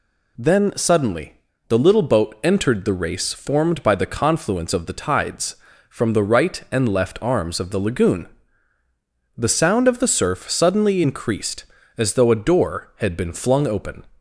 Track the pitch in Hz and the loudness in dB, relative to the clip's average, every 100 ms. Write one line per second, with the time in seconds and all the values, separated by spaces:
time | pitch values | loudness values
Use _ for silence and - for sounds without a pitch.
0 | _ _ _ - 123 196 202 - - 170 | _ _ _ -2 2 4 2 0 2 2
1 | 127 82 71 _ _ _ _ 113 156 208 | 2 -4 -10 _ _ _ _ 4 4 4
2 | 135 113 107 - 165 196 - 107 101 90 | 4 2 2 -2 0 0 0 0 -2 -2
3 | 85 90 - - - 143 165 160 110 98 | -4 -4 -8 -8 -2 0 0 0 0 0
4 | - - 147 165 - 92 82 90 82 - | -2 -2 -2 -2 -2 -6 -4 -4 -6 -10
5 | - 131 85 - - - _ _ _ - | -4 -2 -4 -8 -10 -12 _ _ _ -4
6 | 117 110 101 117 175 - - 127 123 95 | 0 0 2 2 2 -4 -6 -2 0 0
7 | 92 - 113 131 82 - 92 101 101 127 | -2 -4 -4 -2 -2 -6 -4 -4 -4 2
8 | 220 92 - _ _ _ _ _ _ _ | 2 2 -6 _ _ _ _ _ _ _
9 | _ _ _ - 113 - 165 226 254 240 | _ _ _ -4 -2 2 2 4 2 2
10 | 254 - 92 92 - - 170 202 214 190 | -2 0 0 -2 -6 0 2 2 2 2
11 | 151 - - 98 - - - _ _ - | 0 -2 -6 -4 -6 -10 -16 _ _ -4
12 | 107 - 117 110 104 180 87 87 - _ | -2 4 4 4 2 2 2 -4 -12 _
13 | 104 85 87 - 123 135 143 104 - - | -4 -2 -6 -4 0 0 0 -2 -6 -14
14 | - _ | -20 _